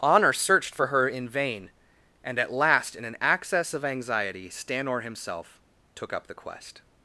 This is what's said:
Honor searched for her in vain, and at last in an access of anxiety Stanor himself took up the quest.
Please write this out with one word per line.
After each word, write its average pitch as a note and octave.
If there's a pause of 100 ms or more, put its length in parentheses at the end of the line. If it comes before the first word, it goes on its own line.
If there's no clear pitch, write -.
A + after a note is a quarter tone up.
Honor D#3+
searched -
for C3+
her C3
in B2
vain, A#2 (540)
and B2+
at A#2+
last C#3
in A2+
an A2+
access E3+
of C#3+
anxiety A2
Stanor B2+
himself G#2 (360)
took -
up -
the -
quest. - (220)